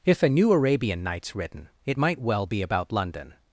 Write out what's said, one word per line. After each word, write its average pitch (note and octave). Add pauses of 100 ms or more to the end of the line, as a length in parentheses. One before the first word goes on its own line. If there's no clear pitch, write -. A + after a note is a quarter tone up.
If F3+
a D3+
new F#3
'Arabian C3+
Nights' F2
written, E2 (160)
it C3+
might D3
well G#2+
be G2+
about F#2
London. E2+ (200)